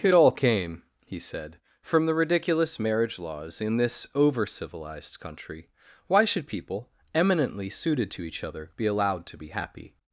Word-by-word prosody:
It 190 -2 +6
all 170 -2 +9
came, 95 - 0 0.2
he - - -9
said, 75 +2 -6 0.2
from 160 -1 +2
the 160 0 +2
ridiculous 165 -1 +2
marriage 110 -1 0
laws 80 0 -7
in 110 +1 -1
this 120 0 +2
over 140 -7 +3
civilized 75 -6 -5
country. 80 +1 -13 0.4
Why 200 +4 +7
should 185 -8 +1
people 105 +4 -7 0.2
eminently 160 - +2
suited 125 - 0
to 90 - -7
each 80 - -7
other 80 +1 -10
be 110 - -1
allowed 100 -4 0
to - - -10
be 75 0 -14
happy? - - -9
110 Hz, 165 wpm, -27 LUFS, -, 0.4 s, all